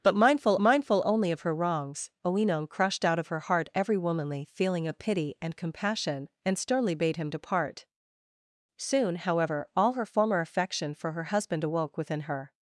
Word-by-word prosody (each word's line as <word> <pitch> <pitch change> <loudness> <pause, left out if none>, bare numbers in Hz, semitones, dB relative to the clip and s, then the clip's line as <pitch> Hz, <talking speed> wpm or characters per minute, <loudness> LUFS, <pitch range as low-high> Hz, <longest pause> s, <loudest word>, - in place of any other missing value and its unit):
But 195 0 +6
mindful 235 -2 +6
mindful 235 -2 +5
only 210 -4 +3
of 160 - -3
her 165 -2 -1
wrongs, 155 -4 -2
Oenone 180 -5 +1
crushed 190 +4 0
out 170 -2 +3
of 165 - -4
her 160 - -3
heart 170 +1 0
every 195 +2 +1
womanly 155 -5 -2
feeling 180 -1 -1
of 155 - -6
pity 170 -9 -2
and 165 0 -6
compassion, 165 -5 -3 0.2
and 190 -1 +1
sternly 255 -9 +1
bade 160 0 0
him 155 -3 -4
depart. 160 - -3 0.9
Soon, 270 - +1
however, 165 -4 -1
all 230 +3 +5
her 240 -3 -3
former 210 -3 +2
affection 165 -2 -2
for 160 +1 -6
her 165 0 -5
husband 205 -5 -1
awoke 160 -1 -2
within 155 -1 -4
her. 140 -2 -7
170 Hz, 175 wpm, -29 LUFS, 160-205 Hz, 0.9 s, But